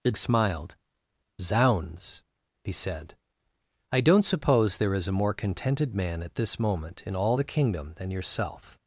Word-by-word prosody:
The 125 - +2
smiled. 110 -7 +2 0.6
"Zounds!" 90 -4 0 0.4
he - - -7
said; - - -1 0.8
"I 130 - +3
don't 190 +9 +6
suppose 130 - +3
there 100 -2 -1
is 95 -2 0
a 95 - -3
more 105 +2 0
contented 130 - -2
man 85 -4 -4
at 85 - -13
this 115 -1 +2
moment 95 -6 -4
in 95 - -7
all 110 +6 +1
the 140 +2 -1
kingdom 90 - -2
than 95 0 -8
yourself!" 95 -1 -2
105 Hz, 155 wpm, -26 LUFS, 95-125 Hz, 0.8 s, don't